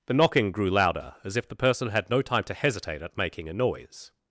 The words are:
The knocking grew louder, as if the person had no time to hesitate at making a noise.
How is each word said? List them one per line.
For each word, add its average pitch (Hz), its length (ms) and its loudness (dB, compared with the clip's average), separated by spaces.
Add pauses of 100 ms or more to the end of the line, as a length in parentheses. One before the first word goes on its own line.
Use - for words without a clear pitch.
The 123 80 -2
knocking 135 360 4
grew 95 200 0
louder, 87 520 2
as 98 140 -4
if - 100 -4
the - 80 -14
person 127 340 0
had 104 200 -2
no 131 140 2
time 113 220 0
to - 80 -8
hesitate 90 500 -4
at - 140 -10
making 85 300 -4
a 80 60 -8
noise. 92 580 -4 (180)